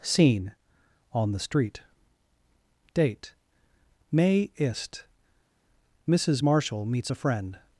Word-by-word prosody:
Scene, 110 Hz, -, +4 dB, 0.6 s
On 110 Hz, -3 st, 0 dB
the 100 Hz, -, -4 dB
street. 120 Hz, -2 st, -1 dB, 1.1 s
Date, -, -, 0 dB, 0.8 s
May 190 Hz, +6 st, +4 dB
ist. 135 Hz, -7 st, -4 dB, 1.0 s
Missus 165 Hz, -4 st, +2 dB
Marshall 145 Hz, -8 st, +2 dB
meets 120 Hz, +3 st, -3 dB
a 135 Hz, -, -2 dB
friend. 105 Hz, -10 st, -3 dB
130 Hz, 90 wpm, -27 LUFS, 105-155 Hz, 1.1 s, Scene